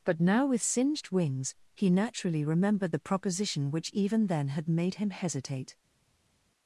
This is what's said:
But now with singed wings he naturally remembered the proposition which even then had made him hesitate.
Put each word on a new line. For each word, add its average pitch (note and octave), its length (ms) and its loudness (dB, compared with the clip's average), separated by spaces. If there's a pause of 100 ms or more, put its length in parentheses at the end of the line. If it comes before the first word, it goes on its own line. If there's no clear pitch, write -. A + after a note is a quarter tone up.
But E3+ 160 0
now G#3 280 4
with B3+ 160 0
singed C#4 480 0
wings C#3 420 -2 (220)
he G3+ 140 2
naturally F3+ 540 2
remembered F#3 500 2
the D#3+ 100 -2
proposition F#3+ 720 -2
which E3 220 -4
even G#3+ 340 2
then D3 220 0
had D3+ 200 -4
made E3+ 260 0
him G3+ 160 -4
hesitate. C#3 640 -6 (880)